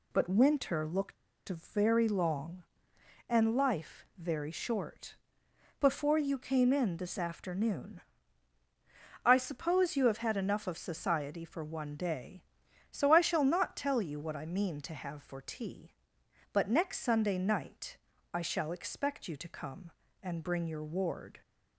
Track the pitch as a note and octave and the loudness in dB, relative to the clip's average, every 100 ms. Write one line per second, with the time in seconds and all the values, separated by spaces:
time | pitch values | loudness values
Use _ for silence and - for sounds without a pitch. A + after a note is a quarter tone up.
0 | _ F#3+ F#3 G3 C#4 D4+ - D#3+ D#3 F3+ | _ -2 2 6 6 4 0 -2 0 -2
1 | - _ _ _ - E3+ - G#3 G#3+ A3+ | -4 _ _ _ -8 -8 -4 2 4 4
2 | A3+ G3+ E3+ C#3+ D#3 F3+ - _ _ _ | 4 2 0 0 -6 -12 -16 _ _ _
3 | - - - A#3 A3 A#3+ C#4 E3+ - - | -20 -20 0 2 4 2 2 0 -4 -18
4 | - - E3+ D#3 D3 - - A3 D#3 - | -20 -8 -4 -2 -4 -6 -2 -2 -2 -10
5 | - - _ _ _ _ - _ C#4 - | -18 -18 _ _ _ _ -20 _ 2 4
6 | D4 D#4 C#4+ C4+ - C4+ B3 C#4+ A3 E3+ | 2 2 2 -2 0 4 4 4 0 -2
7 | F3 - E3+ - - F3+ A3+ D#3+ - F3 | -6 -4 -4 -6 -8 -2 0 -2 -6 -14
8 | - _ _ _ _ _ _ _ _ - | -18 _ _ _ _ _ _ _ _ -20
9 | - - A#3+ B3+ - C4 - F#4 F4+ C#4 | -20 -2 4 4 4 -6 0 2 2 2
10 | B3+ G#3 A3+ G3+ F#3+ G#3 - D#3+ - G3 | 2 2 -2 0 0 0 -2 -6 -8 -6
11 | G#3 D#3+ D3 E3+ E3 - D3+ D#3+ D3 D3 | -2 -2 -2 -8 -8 -8 -6 -6 -6 -4
12 | F3 C#3+ C3 F3+ _ _ _ _ _ - | -4 -4 -6 -16 _ _ _ _ _ -2
13 | C#4+ D#4+ E4+ E4 C4+ F4 - - C#4+ C4 | 6 6 6 2 4 2 0 -2 -2 0
14 | E3+ D3 D#3 D3 D#3 F#3 G3+ D3 - D3 | -2 -4 -6 -6 -4 -2 -2 -4 -8 -8
15 | C#3+ D3 - C3+ - - A3+ - - _ | -8 -8 -10 -12 -10 -8 -8 -8 -16 _
16 | _ _ _ _ _ G3+ F3+ B3+ F#4+ - | _ _ _ _ _ 0 4 2 2 -2
17 | - A3+ G#3 F#3 F#3 F#3+ - - - - | 2 2 2 2 2 0 -2 -12 -14 -14
18 | _ _ _ F3 E3+ F#3+ D#3 F3 - - | _ _ _ -4 -2 -2 -2 -4 -8 -4
19 | C#4+ C#4+ - D3 E3+ - C#3+ C3+ E3+ _ | -4 -4 -10 -8 -10 -10 -10 -10 -16 _
20 | _ _ F#3 E3+ D#3+ F3 E3 D#3 D3+ E3+ | _ _ -6 -4 -2 -2 -2 -4 -4 -2
21 | F#3 C#3 - - _ _ _ | -2 -2 -10 -18 _ _ _